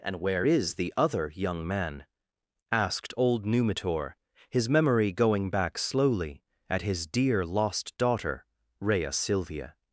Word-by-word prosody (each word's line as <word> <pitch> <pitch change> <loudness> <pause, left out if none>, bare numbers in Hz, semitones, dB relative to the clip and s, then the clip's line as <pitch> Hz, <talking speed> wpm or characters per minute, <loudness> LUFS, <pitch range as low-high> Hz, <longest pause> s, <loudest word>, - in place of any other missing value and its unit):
And 95 -2 -5
where 95 0 +1
is - - +3
the - - -3
other 75 - +1
young 90 -4 -4
man?" 85 -7 -4 0.7
asked - - 0
old 120 -4 +2
Numitor, 115 -2 0 0.3
his 125 -2 0
memory 130 -9 +4
going 100 -1 +2
back 95 -3 -1
slowly 110 - 0 0.3
at 95 -1 -1
his 95 -5 -2
dear 115 +1 +1
lost 105 +3 -2
daughter 120 -3 0 0.3
Rhea - - 0
Silvia. 85 -7 -2
100 Hz, 135 wpm, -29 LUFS, 90-120 Hz, 0.7 s, memory